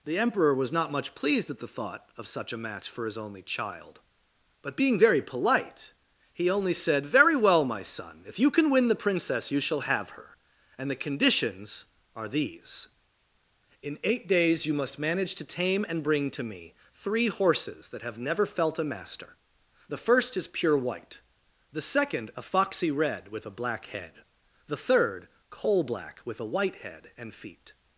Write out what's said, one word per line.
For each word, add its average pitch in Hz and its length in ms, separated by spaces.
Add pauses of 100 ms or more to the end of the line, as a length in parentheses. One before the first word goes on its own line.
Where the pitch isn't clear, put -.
The 160 140
emperor 202 380
was 127 160
not 156 200
much 139 220
pleased 185 380
at 127 80
the 123 80
thought 104 400 (100)
of 113 100
such - 240
a 120 60
match 110 320
for 117 160
his 110 140
only 101 240
child, 85 560 (640)
but 139 140
being 262 200
very 180 240
polite, - 720 (400)
he 175 160
only 190 240
said: 147 320
'Very 285 300
well, 190 300
my 110 180
son, 82 420
if - 140
you 269 100
can 311 220
win 254 160
the 220 80
princess 165 560
you 139 80
shall 139 220
have 120 300
her, - 260 (380)
and 135 140
the 135 160
conditions 139 800 (300)
are 110 120
these. 107 600 (960)
In 143 200
eight 240 240
days 170 380
you 156 80
must 143 240
manage 170 380
to 151 100
tame 185 420
and 165 140
bring 143 300
to 135 100
me 92 320 (180)
three 226 360
horses 151 640
that 110 120
have 113 160
never 165 300
felt 160 320
a 160 40
master. 107 540 (520)
The 143 80
first 240 400
is 175 100
pure 156 300
white, 123 440 (520)
the 151 80
second 165 560
a 127 40
foxy 185 500
red 127 420
with 107 120
a 107 60
black 117 360
head, 87 360 (440)
the 147 100
third 113 500 (220)
coal 202 340
black 95 400
with 113 160
a 113 120
white 190 260
head 82 400
and 113 180
feet. - 380 (240)